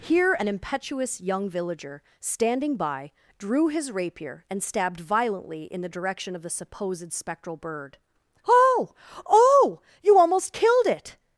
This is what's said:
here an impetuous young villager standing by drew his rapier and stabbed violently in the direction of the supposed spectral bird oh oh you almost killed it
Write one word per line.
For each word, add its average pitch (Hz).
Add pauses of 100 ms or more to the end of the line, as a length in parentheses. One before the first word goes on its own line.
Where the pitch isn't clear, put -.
here 359
an 208
impetuous 262
young 190
villager 170 (180)
standing 254
by 147 (260)
drew 262
his 294
rapier 165
and 190
stabbed 180
violently 190
in 180
the 180
direction 180
of 160
the 170
supposed 175
spectral -
bird 147 (500)
oh 494 (320)
oh 453 (200)
you 403
almost 359
killed 466
it - (200)